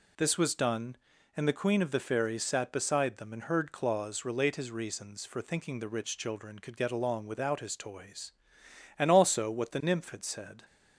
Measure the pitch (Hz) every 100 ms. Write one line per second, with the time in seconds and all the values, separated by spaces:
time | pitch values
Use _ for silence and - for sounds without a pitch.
0 | _ - 156 - 160 - 127 113 120 123
1 | _ _ _ - 147 143 196 202 165 135
2 | - 120 113 113 - 135 123 135 - 147
3 | 135 107 107 113 - 165 151 - 127 107
4 | 104 104 127 120 143 143 123 113 110 -
5 | 104 104 - 123 - 170 - 123 110 113
6 | 104 - 120 107 107 107 - 117 123 120
7 | 123 113 107 110 139 147 107 - 107 98
8 | 98 98 - _ _ - - - - -
9 | 151 185 180 - 110 113 117 135 156 180
10 | - 127 - - 98 107 - _ _